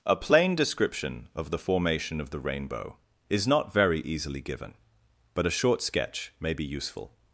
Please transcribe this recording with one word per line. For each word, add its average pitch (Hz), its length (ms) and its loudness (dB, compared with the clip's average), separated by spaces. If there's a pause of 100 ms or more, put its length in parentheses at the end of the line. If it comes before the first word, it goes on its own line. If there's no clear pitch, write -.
A 98 100 6
plain 170 400 4
description 71 800 -2
of 78 160 -6
the 80 80 -2
formation 82 640 0
of 71 80 -8
the 76 100 -6
rainbow 67 560 -6 (320)
is 101 180 0
not 143 280 2
very 92 260 6
easily 73 400 -6
given, 67 360 -10 (580)
but 85 120 0
a 85 40 4
short 120 320 2
sketch - 580 -4
may 80 140 -2
be 76 100 -4
useful. 67 480 -8 (220)